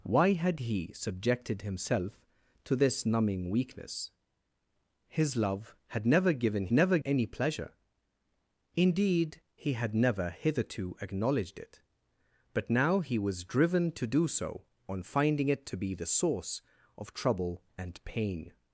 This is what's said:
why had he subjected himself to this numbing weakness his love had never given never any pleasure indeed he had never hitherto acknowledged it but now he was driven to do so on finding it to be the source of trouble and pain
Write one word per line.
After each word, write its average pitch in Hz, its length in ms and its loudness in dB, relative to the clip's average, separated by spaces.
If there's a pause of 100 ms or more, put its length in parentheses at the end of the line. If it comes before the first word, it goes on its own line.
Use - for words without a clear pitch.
why 165 300 4
had 165 280 0
he 104 320 -2
subjected 107 680 -2
himself 95 580 -4 (460)
to 139 100 2
this 131 300 2
numbing 104 440 2
weakness - 640 -4 (960)
his 151 280 0
love 104 400 -2 (140)
had 110 160 -4
never 175 280 6
given 107 380 0
never 170 340 4
any 135 200 2
pleasure - 480 -4 (1000)
indeed 175 680 2 (120)
he - 200 -2
had 110 200 -2
never 107 380 2
hitherto 104 680 -2
acknowledged 101 580 -2
it - 220 -18 (720)
but - 160 -4
now 147 300 4
he 123 180 -2
was 95 260 -2
driven 170 480 2
to - 140 -4
do 139 200 2
so - 380 -6 (240)
on 95 140 -4
finding 143 480 0
it 139 160 -2
to - 100 -6
be 95 180 -4
the 87 120 -6
source - 560 -2 (340)
of - 160 -12
trouble 90 500 -2 (140)
and 90 300 -10
pain 98 480 -4 (200)